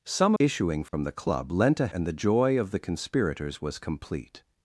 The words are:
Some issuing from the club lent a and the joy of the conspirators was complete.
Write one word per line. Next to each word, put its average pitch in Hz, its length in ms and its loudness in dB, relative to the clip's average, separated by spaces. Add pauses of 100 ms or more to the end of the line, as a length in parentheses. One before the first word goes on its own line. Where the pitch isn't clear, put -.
Some 202 340 2
issuing 82 460 2
from 76 180 -4
the 69 80 -2
club 67 400 -4
lent 117 300 4
a 120 140 2
and 87 120 0
the 85 60 -2
joy 120 480 2
of 98 120 -4
the 101 80 -2
conspirators 80 840 -2
was 73 160 -4
complete. - 640 -8 (220)